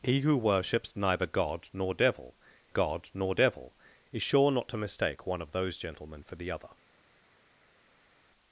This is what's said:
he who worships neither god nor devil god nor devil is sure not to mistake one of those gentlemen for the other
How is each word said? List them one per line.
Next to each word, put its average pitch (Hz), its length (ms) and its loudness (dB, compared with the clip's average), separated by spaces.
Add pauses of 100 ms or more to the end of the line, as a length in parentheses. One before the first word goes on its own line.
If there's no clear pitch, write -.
he 135 180 2
who 135 140 4
worships 110 600 2
neither 92 320 2
god 85 460 -2
nor 95 200 -2
devil 87 420 0 (340)
god 85 460 -2
nor 95 200 0
devil 92 420 2 (380)
is 117 120 -4
sure 139 260 4
not 131 200 -2
to 113 80 -6
mistake 98 480 -4
one 90 160 -2
of 78 100 -10
those 92 260 -2
gentlemen 78 460 -12
for - 100 -14
the 87 160 -8
other - 200 -8 (1800)